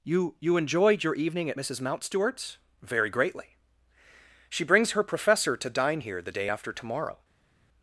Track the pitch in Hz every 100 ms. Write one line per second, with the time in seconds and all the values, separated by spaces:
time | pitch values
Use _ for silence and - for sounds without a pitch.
0 | 139 175 175 - 160 175 147 165 208 208
1 | 165 135 160 175 160 - 135 123 131 156
2 | - 196 214 - - - _ _ - 120
3 | 107 117 135 - - _ _ _ _ _
4 | - - - _ _ - 160 196 226 208
5 | 202 165 - 214 - 120 127 117 135 160
6 | 113 92 90 95 101 107 - - 117 127
7 | 151 - _ _ _ _ _ _